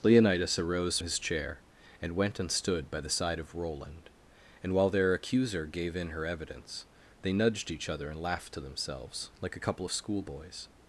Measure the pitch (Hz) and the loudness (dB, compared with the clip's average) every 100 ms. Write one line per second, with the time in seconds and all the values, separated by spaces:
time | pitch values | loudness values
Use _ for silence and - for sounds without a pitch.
0 | 110 117 107 90 87 - 85 87 87 - | 10 10 10 4 2 0 0 0 2 0
1 | 87 - - 82 71 71 - - - - | -2 -4 -2 -2 -4 -10 -18 -20 -20 -8
2 | 87 85 101 104 90 - - 85 71 80 | -4 0 0 0 -2 -2 0 -2 -2 -6
3 | 73 - 85 82 78 85 82 73 76 80 | -4 -2 -2 -2 -6 -6 -6 -6 -10 -14
4 | - - - - - - 90 95 95 98 | -18 -20 -20 -20 -20 -8 0 4 6 6
5 | 95 90 - 127 131 90 78 82 85 87 | 4 2 2 2 2 -2 -4 -4 -2 -2
6 | 85 80 80 85 - 64 - - - - | -4 -4 -4 -4 -8 -12 -12 -14 -14 -20
7 | - - 95 95 113 110 - 80 - 76 | -20 -4 0 4 4 2 -6 -6 -4 -6
8 | 73 78 85 85 - 85 67 71 - 67 | -6 -4 -4 -4 -6 -12 -10 -8 -8 -8
9 | 62 - - - 92 92 - 92 92 - | -10 -10 -12 -8 -8 -4 -4 -2 -4 -6
10 | - 101 78 71 76 - - - | -4 -4 -4 -12 -12 -16 -18 -20